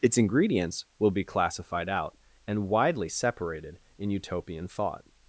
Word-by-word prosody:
Its 120 Hz, -1 st, +6 dB
ingredients 90 Hz, -5 st, +3 dB
will 105 Hz, 0 st, +5 dB
be 95 Hz, 0 st, 0 dB
classified -, -, -1 dB
out -, -, -2 dB, 0.3 s
and 105 Hz, -1 st, -1 dB
widely 110 Hz, -, +3 dB
separated 85 Hz, -10 st, -3 dB, 0.2 s
in 100 Hz, +1 st, -3 dB
Utopian 90 Hz, -3 st, -5 dB
thought. -, -, -4 dB
100 Hz, 135 wpm, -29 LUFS, 90-110 Hz, 0.3 s, Its